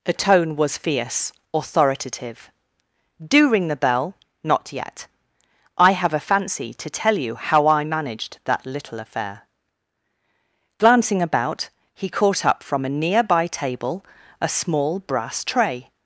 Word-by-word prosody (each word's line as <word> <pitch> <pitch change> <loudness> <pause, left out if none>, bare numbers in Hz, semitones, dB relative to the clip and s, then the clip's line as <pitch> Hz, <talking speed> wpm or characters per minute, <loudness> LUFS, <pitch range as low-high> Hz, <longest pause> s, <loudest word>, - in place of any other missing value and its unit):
The 175 - +1
tone 175 -6 +3
was 150 -1 0
fierce, 130 -7 -2 0.2
authoritative. 135 -6 -1 0.7
"Do 290 - +6
ring 200 -7 +2
the 150 - -2
bell, 130 +6 0 0.3
not - - 0
yet. - - -9 0.7
I 180 +1 +8
have 180 -4 0
a 150 - +1
fancy 195 - -1
to 155 - -10
tell 220 +7 +1
you 115 -7 -4
how 155 -1 +3
I 155 -1 +4
managed 150 -7 -5
that - - -1
little 130 -4 -9
affair." 100 -2 -8 1.4
Glancing 225 -3 +5
about, 170 -2 -1 0.2
he 190 - -7
caught 200 -1 +1
up - - +2
from 140 -2 -3
a 130 - -3
near 165 +10 +2
by 175 -7 +2
table 150 +3 -5 0.4
a - - 0
small 155 0 -1
brass 195 - -4
tray. 215 - -1
155 Hz, 140 wpm, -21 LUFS, 140-190 Hz, 1.4 s, I